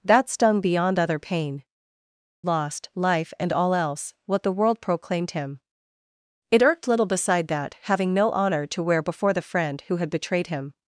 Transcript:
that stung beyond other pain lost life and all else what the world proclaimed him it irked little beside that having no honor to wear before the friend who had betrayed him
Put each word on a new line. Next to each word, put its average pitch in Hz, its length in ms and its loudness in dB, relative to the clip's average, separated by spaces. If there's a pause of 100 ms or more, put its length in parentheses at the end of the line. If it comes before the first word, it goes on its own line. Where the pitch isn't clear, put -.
that 247 280 4
stung 214 300 4
beyond 180 360 2
other 165 220 0
pain 147 440 -6 (840)
lost 156 480 -4
life 180 440 -2
and 175 140 -2
all 180 220 2
else 156 400 -4 (100)
what 196 180 -2
the 196 100 0
world 220 280 0
proclaimed 175 520 -4
him 139 280 -8 (920)
it 233 120 6
irked 311 260 2
little 233 160 2
beside 180 440 0
that 147 340 -6
having 190 320 0
no 202 160 4
honor 185 380 0
to - 140 -6
wear 165 200 2
before 190 320 0
the 185 80 -2
friend 151 460 -4
who 175 100 -2
had 170 100 -2
betrayed 170 380 -2
him 143 260 -8 (200)